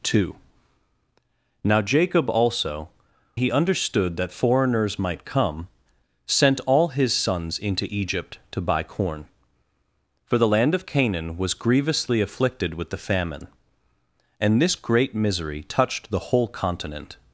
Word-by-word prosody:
Two, - - +1 1.3
Now 105 +2 +4
Jacob 165 - +2
also, 115 -10 0 0.5
he 125 +1 0
understood 125 - +1
that 90 -1 -3
foreigners 120 -2 +1
might 90 -4 -4
come, 80 +3 -1 0.6
sent 135 - +4
all 145 +6 +4
his 135 -5 +1
sons 85 -3 -1
into 100 -3 -2
Egypt 100 -3 -4
to - - -4
buy - - 0
corn, 75 -1 -5 1.0
for 120 - +1
the 115 -1 +4
land 115 +10 +3
of 185 - -3
Canaan 90 - -1
was 95 -1 0
grievously 125 - +1
afflicted 100 -4 -2
with 85 0 -7
the - - -6
famine; 85 -8 -3 0.9
and 110 +2 +3
this 180 +2 +3
great 120 +3 +1
misery 85 -9 -2
touched - - -1
the - - -4
whole 125 -2 +3
continent. 85 -7 -6
105 Hz, 130 wpm, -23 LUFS, 90-130 Hz, 1.3 s, Now